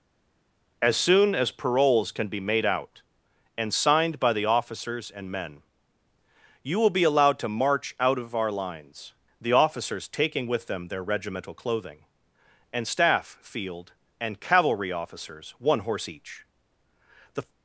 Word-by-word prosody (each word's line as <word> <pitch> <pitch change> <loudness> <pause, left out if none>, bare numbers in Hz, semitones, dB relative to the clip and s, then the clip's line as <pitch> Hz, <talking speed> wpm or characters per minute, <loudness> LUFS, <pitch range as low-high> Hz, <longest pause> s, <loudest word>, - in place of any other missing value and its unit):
As - - +4
soon 195 +3 +5
as - - +1
paroles 125 -3 +2
can 110 - -4
be 100 +1 -6
made 110 +3 0
out - - -2 0.5
and 110 -2 -2
signed 155 +1 +3
by 120 -2 +4
the 105 -1 -2
officers 120 0 -2
and 100 -2 -12
men, 85 -7 -8 1.0
you 160 +10 -3
will 220 -2 +4
be 185 - +2
allowed 145 -3 +5
to - - -3
march 135 +6 0
out 130 0 +2
of 115 -1 -9
our 110 -1 0
lines, 85 -7 -9 0.3
the 120 +1 -2
officers 155 +5 +2
taking 150 -4 -1
with 120 -1 -3
them 90 -2 -6
their 95 +1 -7
regimental 100 -1 -5
clothing, 110 -11 -6 0.7
and 120 -2 -3
staff, 170 +8 +2
field 90 -6 -9 0.3
and 110 -3 -5
cavalry 100 - +3
officers, 85 -1 -10
one - - +3
horse - - -4
each. - - -15 0.9
The - - -6
115 Hz, 145 wpm, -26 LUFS, 100-140 Hz, 1.0 s, soon